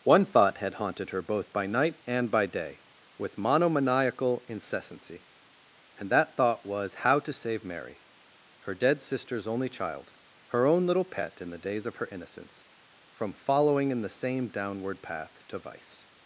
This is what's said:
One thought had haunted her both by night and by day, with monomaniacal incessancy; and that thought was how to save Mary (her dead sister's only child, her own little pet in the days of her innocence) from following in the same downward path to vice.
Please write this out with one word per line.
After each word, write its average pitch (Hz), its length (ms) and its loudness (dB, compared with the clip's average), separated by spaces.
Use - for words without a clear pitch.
One 180 220 8
thought 101 320 6
had 98 180 -4
haunted 95 360 -4
her 95 100 -2
both 101 320 -4
by 98 140 0
night 135 280 0
and 123 240 0
by 107 160 4
day, 80 340 -6
with 101 180 -6
monomaniacal 131 1120 2
incessancy; 90 760 -10
and 101 100 -8
that 139 260 2
thought 120 300 0
was 101 400 -4
how 135 140 6
to 147 120 -6
save 113 320 -6
Mary 80 380 -12
(her 101 120 -8
dead 127 260 2
sister's 120 480 -6
only 123 220 -2
child, 78 440 -6
her 123 180 2
own 175 220 4
little 180 160 2
pet - 380 -6
in 90 80 -8
the 85 80 -10
days 101 300 -4
of 110 80 -6
her - 160 -6
innocence) - 540 -16
from 101 240 -6
following 139 580 2
in 120 120 -2
the 98 120 -6
same 127 340 -4
downward 98 520 -6
path 78 460 -10
to 104 100 -10
vice. - 480 -16